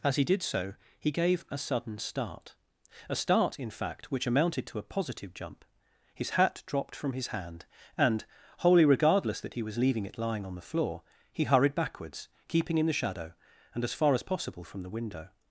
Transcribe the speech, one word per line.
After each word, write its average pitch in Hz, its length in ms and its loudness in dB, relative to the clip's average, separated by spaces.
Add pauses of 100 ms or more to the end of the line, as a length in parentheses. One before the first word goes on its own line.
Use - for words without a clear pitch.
As 135 120 2
he 147 80 2
did 175 180 2
so, 95 320 -4 (260)
he 151 120 0
gave 170 400 0
a 139 60 -6
sudden 113 400 -4
start - 580 -8 (520)
a 143 80 -4
start, - 420 2
in 123 120 -6
fact, - 420 -6
which 131 160 -2
amounted 135 400 2
to - 100 -8
a 104 60 -4
positive - 500 -6
jump. - 300 -10 (500)
His - 180 -6
hat - 340 0
dropped - 280 -4
from 135 200 -4
his 127 140 -6
hand, 85 380 -8 (320)
and, 117 280 2 (320)
wholly 175 260 8
regardless 151 560 4
that - 140 -8
he 120 100 -4
was 107 140 -4
leaving 117 280 2
it - 120 -10
lying 110 280 -2
on 92 100 -6
the 90 60 -8
floor, 117 400 -4 (300)
he 156 140 -2
hurried 135 280 4
backwards, - 540 -6 (220)
keeping 165 280 0
in 160 100 2
the 160 60 0
shadow, 92 380 -4 (420)
and 120 120 0
as - 80 -6
far 147 200 4
as 123 100 2
possible 90 420 -6
from 95 180 -8
the 90 60 -8
window. 98 400 -6 (220)